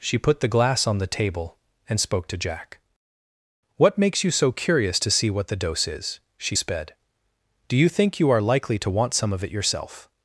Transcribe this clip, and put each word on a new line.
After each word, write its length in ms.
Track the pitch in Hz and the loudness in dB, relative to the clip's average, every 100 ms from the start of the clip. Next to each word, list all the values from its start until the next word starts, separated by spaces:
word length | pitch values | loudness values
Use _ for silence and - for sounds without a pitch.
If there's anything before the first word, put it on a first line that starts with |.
She 140 | - 120 | -2 0
put 220 | - 147 | 2 2
the 80 | 110 | 2
glass 400 | 117 123 131 - | 2 2 2 0
on 100 | 101 | 0
the 160 | 95 | -2
table, 440 | - 104 85 82 _ _ _ - | -2 -2 -2 -10 _ _ _ -6
and 140 | 110 | -4
spoke 260 | - 98 - | 0 -2 -4
to 100 | 90 | -6
Jack. 400 | 90 80 - - _ _ _ _ _ _ _ _ _ - | -6 -8 -14 -20 _ _ _ _ _ _ _ _ _ 4
"What 220 | 180 202 | 4 4
makes 260 | 196 - | 0 2
you 60 | 185 | -2
so 200 | - 139 | 2 0
curious 480 | - - 160 101 - | 0 0 2 2 0
to 140 | 110 | 0
see 180 | - 110 | 0 0
what 200 | 101 98 | -2 -4
the 100 | 95 | -4
dose 300 | 85 78 - | -2 -2 -4
is?" 320 | 76 - - _ _ | -6 -10 -12 _ _
she 180 | - | -4
sped. 400 | 101 - 85 76 _ _ _ _ _ _ _ _ | -4 -4 -6 -8 _ _ _ _ _ _ _ _
"Do 80 | 127 | 2
you 100 | 165 | 4
think 320 | - 202 - | 4 0 2
you 80 | 180 | 4
are 140 | 113 | 4
likely 360 | 104 135 - 107 | 4 0 0 -2
to 100 | - | 0
want 240 | 95 120 | 0 0
some 180 | - 110 | 0 -2
of 100 | 95 | -2
it 100 | 95 | -4
yourself?" 580 | 104 - 80 76 - - _ | -4 -4 -4 -10 -16 -20 _